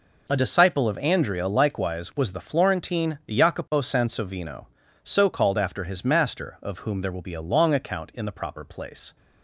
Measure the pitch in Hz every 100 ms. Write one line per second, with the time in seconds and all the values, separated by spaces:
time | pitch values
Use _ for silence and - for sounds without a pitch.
0 | _ _ - 139 131 - 180 147 117 98
1 | 143 185 120 90 92 107 147 - 90 85
2 | 87 - 117 90 - 160 190 185 - 175
3 | 160 147 - 110 165 - - 147 127 127
4 | 120 - 95 95 80 58 - _ _ _
5 | - - 202 - 104 98 92 - 87 95
6 | 123 160 143 - - - - 92 110 98
7 | 92 90 87 80 80 117 165 143 - 87
8 | 80 - 107 - 80 - 71 - 80 -
9 | - _ _ _